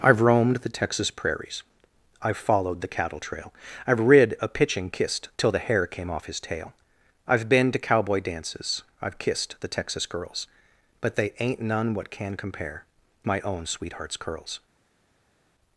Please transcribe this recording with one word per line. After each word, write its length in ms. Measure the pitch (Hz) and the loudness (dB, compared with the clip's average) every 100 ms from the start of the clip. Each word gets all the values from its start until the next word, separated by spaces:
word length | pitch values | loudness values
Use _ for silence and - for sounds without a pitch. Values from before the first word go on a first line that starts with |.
I've 180 | 131 110 | 6 6
roamed 360 | 117 120 120 123 | 6 6 4 2
the 120 | 117 | -4
Texas 420 | - - - 104 | -4 -4 -2 -4
prairies, 500 | - - - - - - _ _ _ _ _ | -2 -4 -4 -8 -14 -16 _ _ _ _ _
I've 140 | 110 104 | -4 -2
followed 440 | - 104 92 90 | 2 2 2 -4
the 60 | 92 | -6
cattle 320 | - 85 78 | -4 -4 -6
trail, 340 | - 80 - - - - | -10 -10 -12 -18 -18 -8
I've 140 | - 120 | 0 4
rid 360 | 113 143 113 - | 8 10 8 2
a 60 | 110 | -4
pitching 420 | - 147 - 90 | 0 0 0 -6
kissed 360 | - 95 - - - | -2 -4 -4 -10 0
Till 160 | 117 | 0
the 60 | 95 | 0
hair 280 | - 107 87 | 2 2 2
came 240 | - 87 | -4 -6
off 160 | 78 - | -6 -6
his 120 | 78 | -12
tail. 340 | - 82 - _ _ _ _ _ - | -8 -10 -10 _ _ _ _ _ 0
I've 220 | 120 113 | 0 4
been 220 | 127 127 | 4 4
to 80 | 120 | 0
cowboy 400 | - 113 98 98 | 2 2 4 0
dances, 640 | 92 82 - - - - _ _ | -2 -8 -10 -10 -8 -8 _ _
I've 180 | 101 - | -8 -4
kissed 360 | - - - - | -4 -2 -6 -10
the 60 | - | -8
Texas 360 | - - 80 | -6 -6 -8
girls, 420 | - 87 87 - - _ _ _ _ _ | -6 -8 -8 -10 -12 _ _ _ _ _
But 160 | 117 | -4
they 180 | - 104 - | -2 -2 -2
ain't 220 | 120 131 | -4 -2
none 320 | 113 110 113 | -2 0 0
what 180 | 104 - | -2 -6
can 240 | - 98 | -10 -8
compare 480 | 98 101 - 80 76 _ _ _ _ | -6 -10 -8 -8 -10 _ _ _ _
My 160 | 113 98 | -2 -2
own 240 | 101 87 | -2 -6
sweetheart's 520 | 82 - 85 - 78 - | -6 -8 -8 -10 -10 -8
curls. 440 | - 80 - - _ _ _ _ _ _ _ _ _ _ _ | -8 -8 -10 -16 _ _ _ _ _ _ _ _ _ _ _